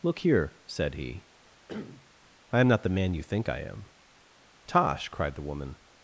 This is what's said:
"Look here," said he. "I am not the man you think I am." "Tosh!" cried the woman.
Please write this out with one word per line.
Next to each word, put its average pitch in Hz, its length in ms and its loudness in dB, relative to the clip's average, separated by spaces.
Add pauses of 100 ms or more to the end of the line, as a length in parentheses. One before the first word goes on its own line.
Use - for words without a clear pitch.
"Look 170 160 0
here," 104 460 4
said 71 300 -4
he. 71 300 -8 (1300)
"I 120 80 4
am 127 80 6
not 117 160 4
the 92 60 0
man 92 240 2
you 78 80 -4
think 104 280 -2
I 64 100 -4
am." - 300 -12 (760)
"Tosh!" 147 420 0
cried 71 260 -4
the 76 60 -10
woman. 71 340 -8 (280)